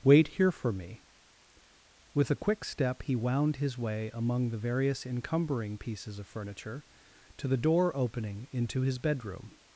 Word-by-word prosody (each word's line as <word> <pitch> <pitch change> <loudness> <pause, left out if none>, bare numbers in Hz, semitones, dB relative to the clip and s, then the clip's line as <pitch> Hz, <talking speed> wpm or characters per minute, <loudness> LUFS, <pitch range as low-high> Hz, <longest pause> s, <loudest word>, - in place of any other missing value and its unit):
Wait 145 +3 +10
here 185 -1 +4
for 120 -8 -2
me." 90 -3 -10 1.1
With 145 -1 +3
a - - +4
quick 210 +7 0
step 130 -3 -1
he 130 - 0
wound 135 +5 +2
his 140 -2 -2
way 110 -2 -3
among 120 +1 0
the 115 - -4
various 130 +4 0
encumbering 125 -3 -2
pieces 105 -1 -8
of 100 - -11
furniture, 110 +5 -9 0.5
to - - -4
the 135 0 +3
door 165 +6 +4
opening 115 -3 -3
into 120 0 -1
his 130 -1 0
bedroom. 125 -9 -3
125 Hz, 160 wpm, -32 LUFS, 110-140 Hz, 1.1 s, Wait